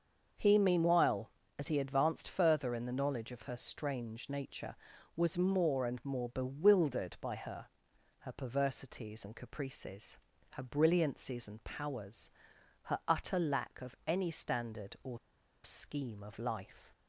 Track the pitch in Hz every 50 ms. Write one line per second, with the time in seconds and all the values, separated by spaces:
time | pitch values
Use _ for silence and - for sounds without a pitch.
0 | _ _ _ _ _ _ _ - - 202 208 214 202 190 180 170 165 170 175 175
1 | 156 131 110 101 101 - _ _ _ _ _ - 139 - 156 143 139 135 135 135
2 | 143 160 156 - - - - - 175 165 156 147 - 123 120 117 120 123 123 131
3 | 139 143 139 120 113 - 123 - - - 123 - - - - - - 143 139 123
4 | 117 113 110 117 - - 143 143 139 - - - - 113 - - - - - -
5 | - _ _ - 170 165 - 175 180 190 196 190 175 160 139 131 127 120 123 120
6 | - 139 139 127 123 120 - 131 131 131 135 143 165 208 208 190 165 143 123 120
7 | 95 90 - - - 127 110 104 - - 101 95 - - _ _ _ _ _ _
8 | _ _ _ _ - 135 - - 139 120 120 139 139 135 127 - - - - -
9 | 117 107 107 113 - 101 113 - - - - - 143 135 - - - - 95 104
10 | - - - - _ _ _ _ _ _ - - 131 120 - 143 156 165 175 175
11 | 160 147 - - - - 127 120 - - - 113 _ - - - 147 147 139 113
12 | 101 101 107 - - - _ - - - - - - _ _ _ _ - 147 -
13 | _ - 165 - - - 202 180 170 147 139 127 117 - _ - 127 123 - _
14 | _ - 170 190 190 170 - - - - 135 120 117 117 110 113 101 101 - -
15 | _ 131 120 117 _ _ _ _ _ _ _ _ - - - - - - - 147
16 | 135 123 107 101 101 107 - - 117 120 113 101 98 - - - - - _ _
17 | _